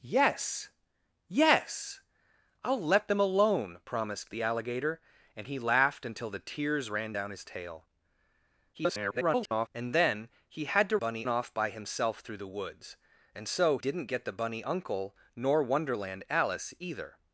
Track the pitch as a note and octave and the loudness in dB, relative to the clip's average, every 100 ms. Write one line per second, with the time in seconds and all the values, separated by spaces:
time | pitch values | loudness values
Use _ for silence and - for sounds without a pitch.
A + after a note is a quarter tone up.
0 | A#2+ A3 G3+ - - - - _ _ _ | 2 4 4 2 -6 -8 -10 _ _ _
1 | _ _ _ G3 D#4 G#3 - - - - | _ _ _ 4 6 6 4 -12 -12 -14
2 | _ _ _ _ _ _ - C4 D#3 G3+ | _ _ _ _ _ _ -2 0 4 2
3 | - G3+ G3 F#3+ G#3+ F3+ F#2+ E2+ - A#2 | 2 2 4 6 4 4 0 -10 -4 -2
4 | G#2+ G2+ - A2+ A2+ A#2 A2+ A#2+ D3 E3 | -2 -4 -8 -2 0 0 -2 -2 -2 -4
5 | _ _ _ A2 G#2+ C#3 A#2 B2 C#3 - | _ _ _ -14 -8 -4 4 6 6 2
6 | A#2+ A2 A2+ G2 - - D3 D3+ A#2 G#2 | -8 -6 -6 -6 -8 -4 0 0 -2 -4
7 | A2 G#2 G2+ G2 - F#2+ F2 E2 _ _ | -2 -4 -4 -8 -10 -10 -10 -12 _ _
8 | _ _ _ _ _ _ _ - E3+ - | _ _ _ _ _ _ _ -2 -2 0
9 | G3+ - E3+ B3 A3 A2 A2+ A#2+ B2 D3+ | -2 0 2 2 2 0 0 -4 0 4
10 | D#3+ G#2+ A2+ _ _ - D3 G3 G3+ A3 | 4 2 -8 _ _ -8 0 2 2 2
11 | A2+ A2+ A2+ A#2+ A#2+ A2 G#2+ G#2+ G#2 - | 0 -2 0 0 -2 -2 -2 -2 -8 -2
12 | A#2 G#2+ - G#2 G2 G2+ F#2 - - - | -2 -2 -10 -10 -8 -6 -8 -10 -20 -20
13 | _ _ _ - G#2+ - E3+ C3+ C3 E3+ | _ _ _ -12 -6 2 4 4 0 -4
14 | A#2 B2 - G2 A2+ A2+ B2+ F3+ F3 G2 | -4 -4 -4 -4 -4 -4 -4 -4 -2 -4
15 | G2 _ _ - C3 D#3 B2 C#3+ D3+ A2+ | -4 _ _ -2 2 2 4 0 0 -2
16 | F#2+ F#2+ - E3 B2 F2+ - - F3+ A#2 | -2 -6 -2 0 0 -2 -6 -10 -10 -8
17 | C#2+ - _ | -10 -14 _